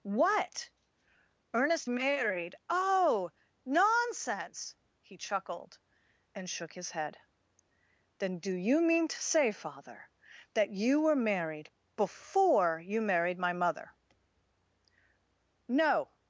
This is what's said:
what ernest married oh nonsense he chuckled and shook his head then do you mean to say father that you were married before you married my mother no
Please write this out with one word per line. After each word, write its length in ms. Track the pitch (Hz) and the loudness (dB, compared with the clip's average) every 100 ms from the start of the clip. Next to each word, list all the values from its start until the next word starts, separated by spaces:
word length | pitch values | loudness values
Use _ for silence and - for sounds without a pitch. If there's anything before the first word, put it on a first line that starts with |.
what 680 | 196 208 349 427 - - - _ _ _ _ _ _ _ _ | -2 2 2 2 -2 -10 -14 _ _ _ _ _ _ _ _
ernest 340 | 233 285 330 | -2 0 0
married 680 | 247 247 262 285 226 180 175 - - | -2 -2 -2 0 -2 -2 -6 -12 -4
oh 640 | 359 381 381 349 220 175 _ _ _ | -2 2 4 4 2 -2 _ _ _
nonsense 1120 | 254 302 415 466 480 - - 202 170 - - - _ _ | -2 2 4 2 0 -6 -6 -6 -8 -12 -14 -16 _ _
he 160 | _ 185 | _ -16
chuckled 640 | - 196 - 175 - - _ _ _ _ _ | -6 -4 -4 -10 -10 -20 _ _ _ _ _
and 160 | 202 185 | -10 -8
shook 240 | - 165 | -8 -10
his 200 | 180 175 | -10 -8
head 260 | 165 151 - _ _ _ _ _ _ _ _ _ _ | -6 -6 -8 _ _ _ _ _ _ _ _ _ _
then 200 | 190 180 | -6 -4
do 160 | 190 | -4
you 260 | 180 190 302 | -2 2 4
mean 280 | 330 330 320 | 4 2 0
to 120 | - | -4
say 300 | - 320 254 | 0 2 2
father 580 | 202 156 139 131 113 - _ - - - | -2 -10 -12 -18 -18 -20 _ -20 -20 -4
that 160 | 226 175 | 0 0
you 320 | 190 226 294 | 0 2 4
were 160 | 311 285 | 4 2
married 540 | 220 190 165 151 156 _ _ - | 2 0 -2 -6 -12 _ _ -2
before 840 | 196 - - 381 381 240 175 160 | -2 -2 -2 2 4 6 4 0
you 220 | 175 220 | -2 -2
married 380 | 214 175 170 180 | 2 2 0 0
my 160 | 180 | -2
mother 420 | 175 175 156 - _ _ _ _ _ _ _ _ _ _ _ _ _ _ _ _ _ - | 2 0 0 -12 _ _ _ _ _ _ _ _ _ _ _ _ _ _ _ _ _ -2
no 440 | 262 311 196 135 _ | 2 2 2 -2 _